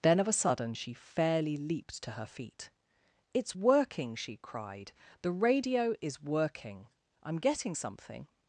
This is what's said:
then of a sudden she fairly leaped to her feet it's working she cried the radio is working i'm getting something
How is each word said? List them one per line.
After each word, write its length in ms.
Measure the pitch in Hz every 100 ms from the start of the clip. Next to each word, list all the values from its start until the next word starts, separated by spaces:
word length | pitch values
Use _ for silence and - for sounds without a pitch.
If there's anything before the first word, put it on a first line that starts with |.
then 180 | 160 175
of 80 | 196
a 60 |
sudden 400 | 220 185 127 117
she 220 | 113 -
fairly 600 | 123 - - 165 160 156 147
leaped 460 | 147 160 - -
to 100 | -
her 140 | 110 104
feet 440 | - - - - _ _ _ _ _ _
it's 240 | 254 -
working 600 | 185 220 277 269 - 123
she 220 | 113 - 107
cried 560 | - 117 104 98 101 _ - -
the 80 | 180
radio 640 | 180 233 277 254 254 233 -
is 180 | 156 -
working 680 | 147 151 156 - 110 98 107 _ _ _
i'm 160 | - 165
getting 360 | 247 196 214
something 540 | 160 110 98 - 113 139 _